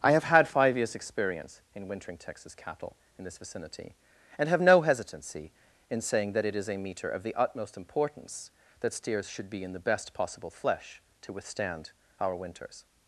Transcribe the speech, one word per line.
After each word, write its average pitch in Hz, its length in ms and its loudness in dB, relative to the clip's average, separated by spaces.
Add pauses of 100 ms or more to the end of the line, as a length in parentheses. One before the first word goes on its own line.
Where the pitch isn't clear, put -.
I 143 100 6
have 156 100 4
had 160 240 8
five 135 280 6
years' 117 200 0
experience 92 680 -4 (140)
in 98 120 -10
wintering 95 300 -8
Texas - 380 -14
cattle - 420 -12 (200)
in 98 60 -14
this 90 140 -12
vicinity, 85 560 -14 (440)
and 151 120 2
have 170 140 4
no 180 220 10
hesitancy 101 680 -2 (400)
in 117 100 -2
saying 104 320 0
that 104 120 2
it 104 100 -2
is 101 140 -4
a 101 80 -4
meter 95 340 -8
of 95 120 -6
the 110 120 -6
utmost 120 420 -4
importance - 760 -6 (300)
that 117 120 -2
steers 104 360 -4
should 95 200 -10
be 98 140 -6
in 92 100 -8
the 92 60 -8
best 107 340 -2
possible - 380 -6
flesh - 500 -4 (220)
to 104 100 -12
withstand 90 580 -6 (300)
our 95 140 -2
winters. - 500 -12 (220)